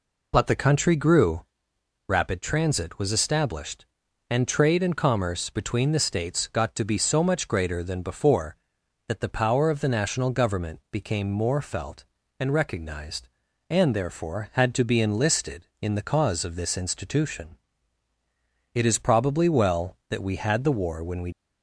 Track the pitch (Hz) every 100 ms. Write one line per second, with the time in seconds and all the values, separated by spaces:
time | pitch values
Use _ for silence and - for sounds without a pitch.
0 | _ _ _ - - 113 131 143 - 160
1 | 147 165 92 82 - _ _ _ _ _
2 | - 92 - 92 - 151 160 139 82 -
3 | 98 107 - 151 139 78 71 - _ _
4 | _ _ _ 123 123 - 151 175 185 -
5 | 147 110 90 85 - - - 120 139 156
6 | - 92 85 - - 113 113 - 104 104
7 | - 151 180 180 - 101 90 87 87 92
8 | 90 - 147 107 76 - _ _ _ _
9 | - 110 104 - 110 127 156 151 143 117
10 | 101 127 127 123 120 98 85 76 _ 107
11 | - 107 101 101 113 143 - 95 76 -
12 | _ _ _ _ 135 151 147 95 78 76
13 | 78 - - _ _ _ _ 170 170 104
14 | 87 - 80 92 107 - 127 123 117 117
15 | 110 104 151 - - 71 _ _ 107 104
16 | - 151 139 85 90 85 85 - 90 -
17 | 95 143 156 - 82 80 _ _ _ _
18 | _ _ _ _ _ _ _ 120 117 107
19 | - 113 139 143 175 147 98 85 90 -
20 | _ 107 95 92 107 110 143 120 87 80
21 | 85 90 87 - _ _